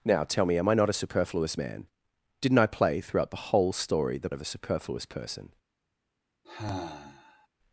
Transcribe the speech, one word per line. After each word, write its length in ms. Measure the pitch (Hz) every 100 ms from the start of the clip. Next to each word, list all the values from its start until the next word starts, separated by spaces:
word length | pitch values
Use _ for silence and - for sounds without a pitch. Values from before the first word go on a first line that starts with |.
Now, 200 | - 90
tell 240 | 76 - 90
me, 100 | 85
am 100 | 95
I 60 |
not 160 | 110 104
a 40 |
superfluous 640 | - - 95 87 90 80 -
man? 300 | 65 52 - _ _ _ _ _
Didn't 200 | 135 127
I 80 | 107
play 340 | - 92 76
throughout 300 | - 90 73
the 200 | - -
whole 220 | 107 92
story 440 | - - 85 67 67
the 120 | 76
of 80 | 69
a 60 | 76
superfluous 580 | - - 82 - 60
person? 480 | - - 57 - 50 _ _ _ _ _ _ _ _ _ - - 110 95 82 76 71 - - _ _ _ _